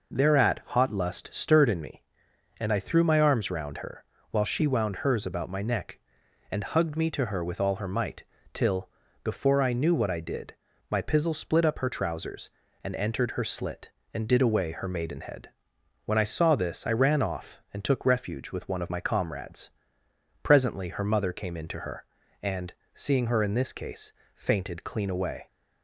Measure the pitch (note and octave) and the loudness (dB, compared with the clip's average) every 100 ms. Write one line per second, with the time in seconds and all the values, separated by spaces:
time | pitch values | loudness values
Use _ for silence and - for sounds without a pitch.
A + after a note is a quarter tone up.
0 | _ A#2+ D3 D3 G#2+ - - B2 C3 G#2 | _ 0 4 6 4 2 0 2 2 2
1 | F2 - - - - D#3 C3+ F2+ D2 - | -2 -2 -8 -6 4 6 6 2 -6 -14
2 | _ _ _ _ _ _ G#2+ A2 - E3 | _ _ _ _ _ _ -2 -2 2 2
3 | E3+ D#3 D3+ B2+ - E2+ D2 C#2+ - - | 4 4 4 4 0 -4 -4 -8 -10 -12
4 | _ _ _ A2 G#2 - D3 B2+ G#2+ G2 | _ _ _ 0 0 2 2 2 0 0
5 | C#3+ A#2 G#2+ E2+ C2+ F#2+ G#2+ A2+ - - | 0 0 0 -4 -4 -4 -2 -2 -4 -18
6 | _ _ _ _ _ G2+ - D#3+ E3 D3 | _ _ _ _ _ -6 0 0 0 0
7 | D#3+ D3+ A2 G2 F2 F2 G2 F#2+ F#2+ G#2 | -2 0 -2 -2 -2 0 0 0 -2 -2
8 | F#2+ - - _ _ - A2+ F#2 - _ | -4 -8 -20 _ _ -2 0 0 -6 _
9 | _ _ - - C#3 C#3 C3 A#2+ D#3 D#3 | _ _ -6 0 2 2 2 2 2 2
10 | G2+ F2 E2 C2+ G1+ - _ _ _ G#2 | 0 -2 -4 -6 -8 -16 _ _ _ -2
11 | - D3+ E3 D#3 - D#3 E3 - B2+ - | 2 0 2 -4 2 2 2 0 -4 -2
12 | F2+ E2 D2 - - _ _ _ - - | -4 -2 -6 -8 -14 _ _ _ -8 -2
13 | G#2+ A2+ A#2+ - - - F2+ - - _ | -2 0 -2 -2 -2 -2 -4 -6 -16 _
14 | _ - A2 B2 B2 G#2+ E2 - F#2+ F2+ | _ -6 2 4 6 4 0 -4 -4 -2
15 | E2 C#2 - G1+ - _ _ _ _ _ | -4 -6 -10 -12 -14 _ _ _ _ _
16 | - A2 G#2 - E3 C3 F2+ - - A#2 | -2 0 2 2 4 4 2 -2 -2 2
17 | C3+ D3+ G2 D2+ - - _ G2+ - C#3 | 4 4 0 -2 -10 -20 _ -6 0 2
18 | C3 B2+ - D2+ - F#2 - F#2 F2 F2+ | 4 2 0 -8 -4 -6 -4 -4 -2 -4
19 | - G#2+ F2 C#2 G1+ - - _ _ _ | -2 -2 -2 -6 -8 -12 -14 _ _ _
20 | _ _ _ _ - C#3+ B2+ F#2+ F2+ - | _ _ _ _ 4 4 6 -2 -6 -4
21 | G#2 G#2+ G2 - F#2 E2+ D#2 E2 - - | 0 0 0 -4 -6 -6 -8 -8 -8 -10
22 | _ _ _ _ G2+ F#2+ F2+ _ _ - | _ _ _ _ -4 -4 -6 _ _ -6
23 | - C3+ A#2 A#2 G#2 G#2+ C3 - D2 - | 0 2 2 2 2 0 -2 -4 -8 -8
24 | - _ _ _ - G#2 - E2+ - A2+ | -12 _ _ _ 0 0 -2 -8 -6 -4
25 | G2 F#2 F2+ C2+ - _ _ _ | -2 0 -2 -4 -12 _ _ _